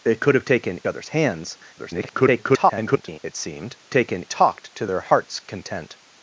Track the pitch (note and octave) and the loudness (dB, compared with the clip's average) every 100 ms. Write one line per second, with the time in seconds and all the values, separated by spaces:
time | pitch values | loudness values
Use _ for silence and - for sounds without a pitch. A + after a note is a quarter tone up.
0 | A#2+ A2 D3 C3 - A#2+ G#2+ F2+ G2 E2 | 2 2 4 2 4 0 0 -4 -6 -6
1 | - D#3 C#3+ E2 E2 - - - - E2+ | -6 0 0 -2 -10 -14 -20 -16 -8 -6
2 | - - C3 B2 - G3 F#3+ B2 A2 - | -6 2 4 4 2 4 4 2 -4 -6
3 | - D#2 G2 - F#2 D2 G#2 - _ C3 | -8 -12 -10 -10 -10 -10 -12 -14 _ 0
4 | A2+ F#2+ - - E3 - - - G#2+ F2+ | 0 -4 -8 2 2 2 -16 -8 -4 -4
5 | - C#3 - - - G2+ - F#2+ D#2 - | 2 2 2 -12 -10 -12 -8 -10 -10 -18
6 | _ _ | _ _